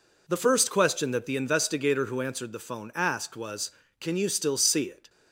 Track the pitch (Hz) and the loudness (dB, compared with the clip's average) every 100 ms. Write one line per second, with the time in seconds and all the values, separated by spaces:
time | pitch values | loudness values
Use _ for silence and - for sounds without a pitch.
0 | _ _ - 170 - 262 - 196 175 - | _ _ -4 2 4 4 4 4 4 2
1 | 135 123 117 131 131 156 - 147 143 135 | -2 -2 -2 -4 0 0 2 2 2 2
2 | 117 127 131 127 120 110 - 117 107 165 | 0 -2 -4 -6 -8 -10 -10 -10 -8 -2
3 | 180 117 - 113 110 104 - _ _ _ | -2 -2 -6 -8 -8 -6 -8 _ _ _
4 | 165 175 196 - 156 135 - 156 113 - | -4 -2 0 0 0 2 2 2 -2 -8
5 | - _ _ | -20 _ _